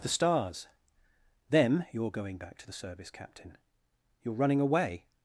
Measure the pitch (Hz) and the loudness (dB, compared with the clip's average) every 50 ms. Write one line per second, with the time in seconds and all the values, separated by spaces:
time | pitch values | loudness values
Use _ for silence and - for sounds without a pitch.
0 | - 165 - - 170 170 170 147 104 90 85 - - - _ _ _ _ _ _ | -2 -4 0 2 2 4 4 2 2 0 -6 -10 -16 -18 _ _ _ _ _ _
1 | _ _ _ _ _ _ _ _ _ _ 143 156 135 117 139 175 170 - - 113 | _ _ _ _ _ _ _ _ _ _ 4 6 6 6 4 2 0 -4 -4 -4
2 | 113 110 - 113 101 98 92 87 90 87 85 - - - - - - 92 87 92 | -4 -2 -4 -4 -6 -6 -8 -10 -12 -14 -14 -18 -18 -16 -14 -12 -12 -12 -12 -12
3 | 90 - - - 104 - _ - - 90 - _ _ _ _ _ _ _ _ _ | -16 -18 -16 -16 -18 -18 _ -20 -20 -20 -20 _ _ _ _ _ _ _ _ _
4 | _ _ _ _ _ 120 110 113 139 139 143 139 143 139 147 170 180 101 87 85 | _ _ _ _ _ -8 -2 0 2 2 4 2 2 2 2 2 0 -2 -6 -10
5 | _ _ _ _ | _ _ _ _